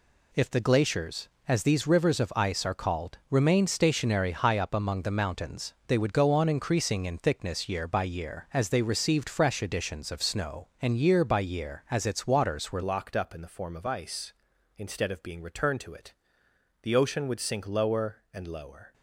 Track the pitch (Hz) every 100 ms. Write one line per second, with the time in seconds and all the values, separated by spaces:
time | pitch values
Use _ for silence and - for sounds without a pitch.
0 | _ _ _ - 127 127 113 127 151 92
1 | 82 - - _ - 117 - 151 143 170
2 | 170 139 113 110 101 92 95 92 101 80
3 | 87 - _ 135 147 190 190 - 165 -
4 | 120 101 92 85 120 107 92 104 101 95
5 | 95 101 101 87 85 - - _ - 120
6 | 107 143 143 147 160 147 - 170 - 98
7 | 90 85 156 135 92 80 - 87 82 101
8 | 92 87 78 85 - 139 113 127 117 107
9 | - 151 - - 147 - 98 87 - 78
10 | - - - 107 78 - - _ 123 117
11 | 156 185 135 107 95 87 73 73 _ 120
12 | 110 - - 135 110 73 - 95 95 95
13 | - 107 92 85 85 - 87 82 117 127
14 | - - - _ _ _ _ - 101 -
15 | 101 92 90 85 82 - 143 131 - 78
16 | - _ _ _ _ _ _ _ 113 120
17 | 139 156 139 117 - 107 98 104 110 110
18 | 110 - _ 101 87 80 71 69 - _